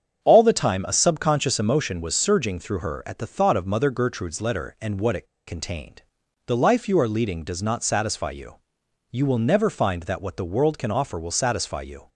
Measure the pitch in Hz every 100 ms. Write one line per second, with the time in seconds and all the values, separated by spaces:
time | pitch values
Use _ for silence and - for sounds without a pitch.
0 | _ _ - 202 226 - 127 95 90 95
1 | 170 156 160 151 135 - 107 147 - 87
2 | 80 - - 202 117 87 - 98 82 67
3 | - - 110 - 196 113 92 104 143 123
4 | 123 - 87 80 107 98 64 - 107 98
5 | 113 87 _ _ - 85 - 85 64 -
6 | _ _ _ _ - 120 165 240 - 185
7 | 117 107 117 82 78 90 107 113 - 107
8 | 107 - 78 71 58 - _ _ _ _
9 | _ 120 139 123 117 202 208 - 110 90
10 | 85 90 92 - 90 101 151 151 117 107
11 | 139 87 82 - 127 104 - 76 69 71
12 | -